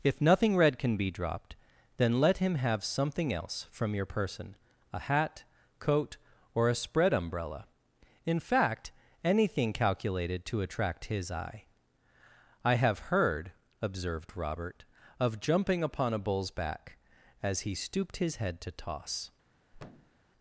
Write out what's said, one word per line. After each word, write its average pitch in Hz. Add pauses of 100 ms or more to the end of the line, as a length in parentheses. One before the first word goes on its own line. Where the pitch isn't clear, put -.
If 139
nothing 190
red 151
can 117
be 95
dropped, 85 (420)
then 120
let 165
him 185
have 120
something 139
else -
from 107
your 98
person 95 (380)
a -
hat, 151 (380)
coat, 147 (380)
or 117
a 120
spread 165
umbrella 85 (580)
in 165
fact 190 (320)
anything 170
calculated 92
to 110
attract 92
his 92
eye." 87 (1000)
"I 123
have 117
heard," 92 (320)
observed 90
Robert, 85 (340)
"of 110
jumping 175
upon 127
a 107
bull's 98
back, - (460)
as 98
he 98
stooped -
his 165
head 90
to -
toss." - (1080)